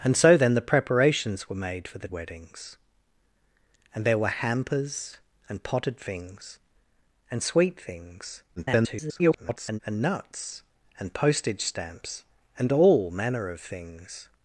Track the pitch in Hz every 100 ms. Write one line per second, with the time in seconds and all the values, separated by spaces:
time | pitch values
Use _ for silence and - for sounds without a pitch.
0 | 131 127 160 170 123 120 - 143 - 123
1 | 143 147 113 98 - 95 92 92 85 101
2 | 92 90 82 82 82 - - - _ _
3 | _ _ _ _ _ _ _ _ _ 113
4 | 110 110 107 - 123 120 127 143 143 -
5 | - - _ _ _ 101 - 127 - 117
6 | - 92 90 98 - - _ _ _ _
7 | _ _ _ 120 - 165 185 175 - 87
8 | 87 90 - - _ 87 82 117 113 107
9 | 151 - 170 - 95 - - 107 - 104
10 | 143 180 - - - - _ _ _ -
11 | 92 - 147 147 - 101 - - 85 85
12 | - - _ _ _ - 123 139 190 147
13 | 90 90 113 123 92 85 - 92 85 82
14 | 90 - - _